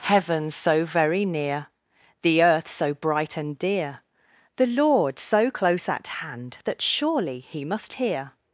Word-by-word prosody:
Heaven 165 -6 +2
so 155 +1 +2
very 165 +4 +2
near, 150 -4 -3 0.6
the 165 0 +5
earth 165 -2 +5
so 150 -3 -2
bright 155 +1 -2
and 150 -2 -6
dear, 180 -7 -2 0.6
The 255 - +4
Lord 255 - +3
so 220 +4 +2
close 180 -7 0
at - - -3 0.2
hand, 125 -5 -11
that - - -4
surely 290 - +1
he 145 +2 -10
must 210 +6 -5
hear 140 - -3
160 Hz, 150 wpm, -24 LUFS, 150-200 Hz, 0.6 s, the